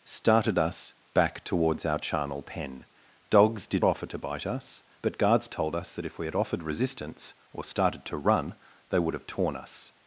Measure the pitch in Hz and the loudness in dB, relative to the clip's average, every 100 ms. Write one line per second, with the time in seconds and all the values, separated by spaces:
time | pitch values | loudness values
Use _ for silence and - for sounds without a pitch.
0 | - - - 113 110 90 82 - - _ | -12 -2 4 4 4 2 0 -2 -12 _
1 | _ 90 82 - - 90 80 76 82 73 | _ 2 2 -2 -2 2 2 2 0 -2
2 | - 78 71 69 - 85 71 65 - _ | -2 -2 -2 -6 -8 -8 -8 -10 -18 _
3 | _ _ _ 104 107 110 - 92 98 85 | _ _ _ 6 6 4 -2 2 2 2
4 | 82 - 71 71 95 127 - - _ _ | -6 -8 -6 -6 -4 -4 -8 -18 _ _
5 | 107 - 104 117 - - 78 85 87 - | -4 2 4 4 2 -4 -2 -2 -6 -8
6 | 80 - 80 95 110 98 78 78 127 - | -8 -6 -4 -2 -2 -2 -2 -2 -2 -2
7 | 76 - - - _ - - - 92 73 | -8 -10 -14 -16 _ -12 -6 0 0 0
8 | - 80 80 104 76 - - _ _ 92 | -8 0 2 2 0 -10 -20 _ _ 0
9 | 82 73 - - 87 69 - - - _ | 0 -2 -8 -2 -2 -2 -10 -12 -14 _